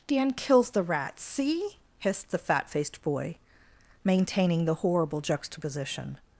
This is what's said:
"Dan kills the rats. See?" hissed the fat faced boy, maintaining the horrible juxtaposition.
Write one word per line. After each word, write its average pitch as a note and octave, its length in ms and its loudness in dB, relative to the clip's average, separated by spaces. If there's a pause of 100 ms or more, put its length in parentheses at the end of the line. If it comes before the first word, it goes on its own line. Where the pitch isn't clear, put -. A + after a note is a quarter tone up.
"Dan C4+ 260 2
kills B3+ 380 6
the G3+ 140 2
rats. D#3+ 400 -4
See?" D#4+ 580 -4 (200)
hissed - 320 -4
the F#3 80 -2
fat D3 320 -2
faced - 320 -4
boy, C#3+ 360 -4 (680)
maintaining F#3 640 2
the D#3+ 100 2
horrible D#3+ 460 0
juxtaposition. C#3 960 -6 (220)